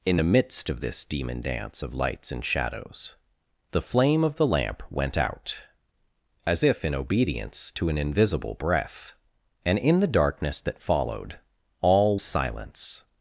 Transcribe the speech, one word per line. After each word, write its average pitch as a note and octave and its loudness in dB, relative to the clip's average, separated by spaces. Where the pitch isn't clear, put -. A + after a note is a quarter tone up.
In F2+ 2
the E2+ 4
midst G#2 2
of C2 -4
this - -4
demon B1 -4
dance A#1 -6
of B1+ -8
lights C2 -4
and B1 -6
shadows, - -6
the F2 0
flame D3 2
of D3+ -2
the D#3 2
lamp C2+ 0
went C#2 -2
out, - -4
as E2+ 2
if C#3+ 2
in D2 0
obedience C2+ -2
to E2+ -2
an D2+ 0
invisible D2 0
breath, - -2
and F2+ 2
in E3 4
the G3 4
darkness D2+ 0
that - -6
followed A1+ -2
all G2 6
silence. - -2